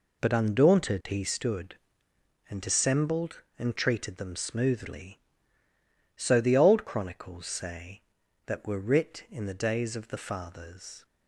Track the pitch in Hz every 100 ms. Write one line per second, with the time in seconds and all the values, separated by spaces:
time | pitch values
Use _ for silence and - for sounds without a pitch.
0 | _ _ 113 117 110 104 151 196 - 98
1 | - 101 95 - 123 98 95 - _ _
2 | _ _ _ _ _ 98 92 - 131 139
3 | 151 165 170 - _ _ 120 - - 113
4 | - 92 95 87 - 113 131 117 95 78
5 | 92 - _ _ _ _ _ _ _ _
6 | _ - - 120 120 127 165 214 - 113
7 | 92 - - 87 - - 90 85 85 101
8 | _ _ _ _ - 107 - 101 101 143
9 | 160 - - 156 101 92 113 117 117 113
10 | 107 107 - 98 87 85 85 92 - -
11 | _ _